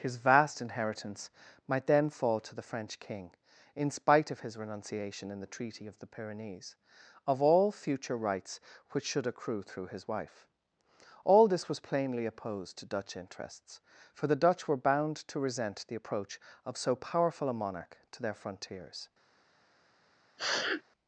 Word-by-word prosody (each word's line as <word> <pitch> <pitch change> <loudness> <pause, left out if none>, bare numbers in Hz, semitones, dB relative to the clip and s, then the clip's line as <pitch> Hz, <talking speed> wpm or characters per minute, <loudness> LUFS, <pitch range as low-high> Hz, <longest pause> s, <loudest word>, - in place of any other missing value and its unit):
His 125 -2 -4
vast 135 +3 +7
inheritance 110 -3 -5 0.4
might 130 0 -1
then 150 -1 +6
fall 120 -7 0
to - - -15
the - - -8
French 110 -3 -8
king, 95 -7 -11 0.4
in 145 0 0
spite 150 +2 +5
of 145 - -7
his 115 -2 -9
renunciation 105 -2 -8
in 100 -1 -9
the 95 - -13
Treaty 110 -3 -9
of 105 0 -15
the - - -15
Pyrenees 105 -4 -11 0.5
of 140 0 +1
all 175 +7 +8
future 135 -9 -4
rights 100 -5 -3 0.3
which - - -2
should - - -1
accrue 100 - -4
through 95 0 -10
his - - -12
wife. - - -7 0.8
All 215 +4 +11
this 175 -3 0
was 150 -3 -3
plainly 135 -5 -2
opposed 105 -4 -7
to - - -11
Dutch 100 -2 -5
interests, 90 0 -14 0.3
for - - -2
the 150 -2 +3
Dutch 175 0 +4
were 145 - +3
bound 145 +3 +2
to 150 - -5
resent 120 -7 -3
the 115 - -6
approach 100 -2 -6 0.2
of - - -8
so 125 - +1
powerful 170 -1 0
a - - 0
monarch 100 -7 -6
to - - -15
their - - -3
frontiers. - - -11
120 Hz, 160 wpm, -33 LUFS, 105-145 Hz, 0.8 s, All